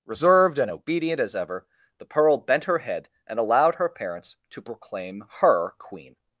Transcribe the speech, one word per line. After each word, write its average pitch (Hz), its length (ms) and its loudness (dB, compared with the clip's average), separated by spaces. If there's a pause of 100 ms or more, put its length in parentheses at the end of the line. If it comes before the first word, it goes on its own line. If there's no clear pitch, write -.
Reserved 175 540 4
and 117 140 0
obedient 160 480 -4
as 107 160 -4
ever, 90 320 -8 (320)
the - 80 -18
pearl 151 300 4
bent 135 260 -2
her 175 160 -2
head 82 300 -8 (180)
and 110 100 -6
allowed 123 380 2
her 175 140 -2
parents 90 460 -10 (140)
to - 120 -16
proclaim 101 640 -12 (160)
her 95 360 2
Queen. - 380 -20 (240)